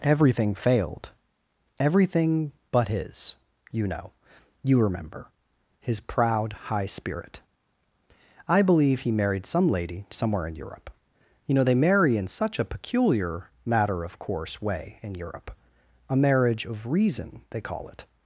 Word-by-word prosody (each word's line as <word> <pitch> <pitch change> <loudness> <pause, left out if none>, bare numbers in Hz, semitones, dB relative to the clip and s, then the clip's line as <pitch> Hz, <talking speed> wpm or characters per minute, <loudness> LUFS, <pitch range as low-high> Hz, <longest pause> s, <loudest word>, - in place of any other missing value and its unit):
Everything 135 -9 +4
failed; 110 -5 0 0.7
everything 160 -1 +3 0.2
but 120 -3 +3
his, 110 +2 -3 0.4
you 110 -2 -2
know, 95 -5 -7 0.5
you 135 -1 +5
remember, 90 -7 -4 0.5
his 115 -3 -1
proud, 110 -1 0
high 105 -2 -4
spirit. - - -6 1.1
I 195 +5 +5
believe 145 -8 +4
he 120 - -1
married 100 -3 0
some 175 +1 +3
lady 85 - -4
somewhere 105 -8 -1
in 80 - -9
Europe. 70 - -14 0.6
You - - -1
know 135 -1 +5
they 130 -1 +4
marry 160 - +5
in 100 -3 -3
such 220 - -1
a - - 0
peculiar 105 - -1
matter 105 -6 +1
of 85 - -11
course - - -6
way - - -6
in 105 -3 -9
Europe; 85 -2 -11 0.6
a 135 - -1
marriage 130 -4 +3
of 115 0 -9
reason 190 - -1
they - - -6
call - - -8
it. - - -18
115 Hz, 140 wpm, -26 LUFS, 100-150 Hz, 1.1 s, you